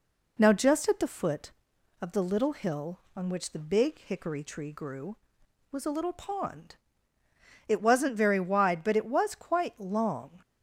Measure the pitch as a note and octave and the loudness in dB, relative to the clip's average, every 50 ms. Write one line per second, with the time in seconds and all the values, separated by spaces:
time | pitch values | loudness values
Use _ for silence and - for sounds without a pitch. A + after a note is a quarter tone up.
0 | _ _ _ _ _ _ _ - G#3+ G#3+ G#3+ F#3+ - C4 D4+ D4+ - - G4+ - | _ _ _ _ _ _ _ 6 8 8 8 8 6 4 4 4 2 0 0 0
1 | E4+ - - - - E3+ C#3+ - - - _ _ _ _ _ _ _ _ _ _ | 0 -4 -4 -4 -4 -4 -4 -4 -8 -18 _ _ _ _ _ _ _ _ _ _
2 | G3+ E3+ - G#3 F3+ F3+ G3 G#3+ B3+ D4+ C#4+ - - F#3 D3 D3 C#3+ E3 F#3 _ | -12 -4 -2 -2 0 0 0 0 0 -2 -2 -4 -6 -6 -4 -4 -8 -10 -12 _
3 | _ _ _ F#3+ F#3 F#3 F#3 F3 - - - D#3+ D3+ D3+ G3 G#3 B3 D#4 D4+ - | _ _ _ -8 -6 -6 -6 -6 -8 -8 -10 -10 -6 0 2 2 2 2 -2 -8
4 | - - G3 - - F3 D#3 C#3+ D3+ - - - D3 D3+ D3+ - D#3 C#3 C3 C3+ | -10 -10 -10 -6 -6 -8 -6 -6 -8 -10 -10 -10 -10 -10 -10 -10 -10 -10 -10 -10
5 | C3+ F#3 A3+ _ _ _ _ _ _ _ _ _ _ _ - C#4 - D#4 C#4+ D#4+ | -10 -12 -12 _ _ _ _ _ _ _ _ _ _ _ -10 -6 -6 -4 -4 -4
6 | D#4+ F4 F4 - - - G4+ G4 - - - D3+ E3 - - _ _ _ _ _ | -4 -6 -8 -8 -10 -8 -6 -6 -6 -8 -8 -12 -20 -20 -20 _ _ _ _ _
7 | _ _ _ _ _ _ _ _ _ - - - _ - A3 F3+ G3+ A3+ B3 B3+ | _ _ _ _ _ _ _ _ _ -20 -20 -20 _ -2 -2 2 6 4 4 6
8 | D4 C#4 A#3 G#3 A3 G3+ G3+ F#3+ F3+ F3 G3 G3+ G3 F#3 F3 E3 D#3+ A3 G#3 A3 | 4 -2 0 2 2 2 2 2 0 0 2 4 4 4 2 0 -2 0 0 0
9 | G#3+ A3 B3+ E4 G#4 G#4 - _ - - E4+ F4 F4 - _ - G3 F3+ G3+ A3 | 0 0 0 0 0 0 -4 _ -4 -2 -2 -2 -2 -4 _ -10 -8 -4 -2 0
10 | A3+ G#3+ D#3 A#2 B2 C#3+ E3 F#3 _ _ _ _ | 0 0 -2 -4 -10 -14 -20 -20 _ _ _ _